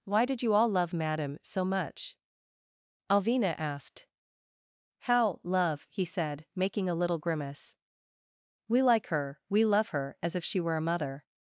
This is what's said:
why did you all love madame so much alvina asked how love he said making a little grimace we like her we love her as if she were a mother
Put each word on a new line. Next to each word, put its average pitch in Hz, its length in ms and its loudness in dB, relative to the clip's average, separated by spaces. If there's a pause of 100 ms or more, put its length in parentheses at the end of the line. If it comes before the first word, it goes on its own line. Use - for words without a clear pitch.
why 208 220 2
did 254 160 -4
you 226 120 2
all 220 140 4
love 180 260 0
madame 156 500 -2
so - 200 -2
much 185 540 -4 (880)
alvina 202 520 2
asked - 480 -8 (920)
how 240 420 2
love 175 480 0
he 190 140 -2
said 156 500 -4
making 185 340 0
a 175 60 0
little 170 240 0
grimace 147 560 -6 (920)
we 240 140 4
like 240 260 4
her 143 400 -4
we 214 160 4
love 214 260 2
her 139 340 -4
as 170 120 -2
if 175 80 -2
she - 160 -2
were 165 180 0
a 156 40 0
mother 160 440 -4 (200)